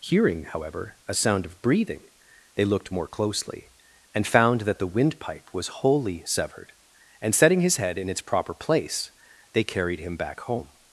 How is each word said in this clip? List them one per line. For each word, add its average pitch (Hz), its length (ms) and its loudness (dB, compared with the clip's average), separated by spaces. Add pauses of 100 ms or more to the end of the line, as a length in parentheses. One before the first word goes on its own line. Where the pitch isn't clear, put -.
Hearing, 165 420 2
however, 80 520 -8 (100)
a 101 60 -6
sound 98 320 2
of 85 160 -16
breathing, 135 480 0 (460)
they 101 100 2
looked 101 260 0
more 87 160 -2
closely, - 640 -4 (440)
and 107 100 0
found 117 360 4
that 101 180 0
the 95 80 0
windpipe 101 680 -2
was 90 140 -4
wholly 123 560 0
severed; - 480 -6 (500)
and, 107 140 0
setting 175 240 6
his 180 180 2
head 92 200 -2
in 95 120 -4
its 92 120 -4
proper - 320 -2
place, - 580 -2 (400)
they 113 140 2
carried 87 340 -2
him 85 160 -8
back 76 260 -8
home. 92 280 -6 (240)